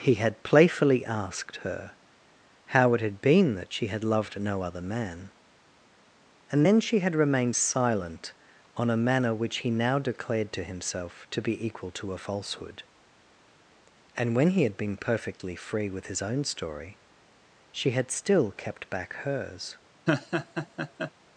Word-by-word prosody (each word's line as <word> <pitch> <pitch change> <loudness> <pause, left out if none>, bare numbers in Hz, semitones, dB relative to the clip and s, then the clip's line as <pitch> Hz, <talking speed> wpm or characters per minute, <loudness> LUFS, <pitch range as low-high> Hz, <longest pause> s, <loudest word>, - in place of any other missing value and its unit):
He 130 -4 +5
had 110 0 -1
playfully 150 -4 +6
asked 105 -5 -5
her - - -8 0.8
how 125 -2 +7
it 120 - -1
had 105 -2 -4
been 155 - +7
that 90 -4 -9
she - - -2
had 110 0 -5
loved 110 -2 0
no 100 -2 -2
other 90 0 -7
man, 95 -2 -6 1.2
and 145 +1 +5
then 205 +6 +8
she 220 -1 +2
had 180 -3 0
remained 130 -6 +3
silent 105 -11 +1 0.4
on 120 0 +1
a 115 0 +2
manner 125 -2 +3
which 115 +1 -2
he 125 - -2
now 120 +4 +2
declared 115 -5 -3
to 95 - -5
himself 90 0 -7
to 115 - -2
be 110 0 -3
equal 95 -5 -7
to 100 -3 -7
a 90 - -8
falsehood. 100 -1 -7 1.3
And 120 -1 0
when 145 +8 +6
he 185 -4 +4
had 100 -4 -1
been 100 -2 -5
perfectly 100 -6 -4
free 105 +3 -4
with 95 +1 -9
his 100 -3 -3
own 135 +5 -2
story, - - -6 0.7
she 140 - 0
had 130 +1 -1
still 170 - +3
kept - - -10
back - - -6
hers. 140 -2 -6
115 Hz, 150 wpm, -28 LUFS, 100-130 Hz, 1.3 s, then